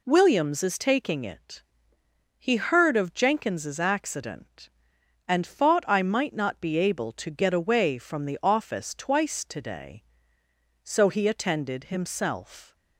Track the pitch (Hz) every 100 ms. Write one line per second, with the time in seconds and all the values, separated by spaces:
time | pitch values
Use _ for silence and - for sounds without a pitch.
0 | - 330 392 208 151 147 185 - 269 269
1 | - 151 110 - _ - _ _ _ _
2 | _ _ _ _ - 233 - 339 330 226
3 | 180 - 254 294 220 175 147 143 180 202
4 | - 147 117 90 - - - _ _ _
5 | _ _ - 180 175 - 285 349 - 196
6 | 190 220 294 - 202 - 165 156 196 165
7 | 113 - - 147 185 180 170 233 175 123
8 | - 151 143 139 185 220 - 101 - -
9 | - 285 311 - - 151 120 82 69 -
10 | _ _ _ _ _ _ _ _ - -
11 | 196 208 208 220 196 156 135 131 - 185
12 | 175 - 185 101 - - - _ _